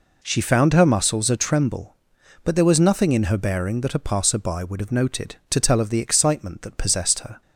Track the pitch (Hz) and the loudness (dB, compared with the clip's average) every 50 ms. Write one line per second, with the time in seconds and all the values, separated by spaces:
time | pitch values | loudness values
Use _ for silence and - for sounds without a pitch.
0 | _ _ _ _ _ - - 165 - - 131 120 135 160 147 170 180 151 117 95 | _ _ _ _ _ -4 -4 -4 0 2 2 4 4 4 6 6 6 6 4 2
1 | - - - 110 107 - 123 - - - 156 147 147 117 92 92 101 - _ _ | 0 -2 -2 -2 0 0 0 0 0 0 0 0 0 0 -2 -6 -10 -12 _ _
2 | _ _ _ _ _ _ - - _ - 165 175 170 170 170 147 165 190 196 - | _ _ _ _ _ _ -20 -6 _ -2 0 2 4 4 6 6 4 4 4 2
3 | 214 165 131 113 107 90 110 101 - 101 95 92 90 95 110 123 127 135 - 147 | 2 2 2 2 2 0 0 -2 -2 -2 -2 -2 -2 -2 -4 -4 -4 -4 -4 -4
4 | - - 107 98 95 - - 107 - 95 82 87 92 90 98 98 104 101 123 123 | -4 -2 -2 0 0 -2 -2 -2 -4 -4 -6 -6 -6 -8 -6 -8 -4 -4 -2 -2
5 | 127 127 - - - - - _ _ _ - 139 - - 131 113 113 101 117 113 | -2 -2 -4 -8 -10 -12 -14 _ _ _ -2 0 2 4 2 2 2 -2 -4 -4
6 | - - - - - 151 151 - - 92 - - - 107 - - - 95 - 95 | -2 0 0 2 2 2 0 -2 -8 -14 -14 -12 -16 -12 -8 -4 -2 -2 -2 -2
7 | 87 - - - - - 113 - _ _ _ | -2 -2 -4 -4 -4 -14 -18 -18 _ _ _